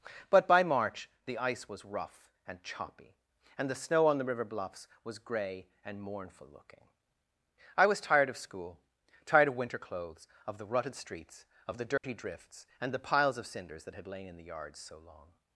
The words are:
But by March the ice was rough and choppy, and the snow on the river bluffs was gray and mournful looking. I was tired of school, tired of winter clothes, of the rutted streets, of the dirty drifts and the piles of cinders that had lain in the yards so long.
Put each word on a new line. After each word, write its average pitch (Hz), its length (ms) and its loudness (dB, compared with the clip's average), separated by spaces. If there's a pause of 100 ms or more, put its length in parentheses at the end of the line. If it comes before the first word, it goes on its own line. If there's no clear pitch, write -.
(300)
But 190 160 8
by 180 160 8
March 127 480 0 (160)
the 123 100 -4
ice 123 320 -4
was 101 160 -12
rough 98 460 -8 (160)
and 90 160 -12
choppy, - 540 -12 (380)
and 139 140 -2
the 131 80 -4
snow 160 300 4
on 147 100 6
the 131 80 -2
river 120 180 -2
bluffs 104 440 -6 (160)
was 110 160 -10
gray 95 480 -6 (180)
and 101 160 -8
mournful 98 460 -12
looking. - 380 -20 (920)
I 185 80 8
was 202 160 2
tired 143 280 4
of 120 80 -10
school, 90 420 -10 (460)
tired 151 220 8
of 131 80 -2
winter 123 240 -4
clothes, 87 480 -8 (200)
of 101 100 -8
the 104 80 -10
rutted 120 300 0
streets, - 500 -14 (220)
of 113 100 -8
the 120 80 -6
dirty 135 300 -2
drifts - 500 -10 (160)
and 123 120 -4
the 127 60 -4
piles 143 380 4
of 117 100 -10
cinders 82 360 -10
that 92 120 -14
had 95 120 -12
lain 95 200 -10
in 87 100 -14
the 82 60 -16
yards 78 360 -12
so - 180 -16
long. 80 360 -20 (220)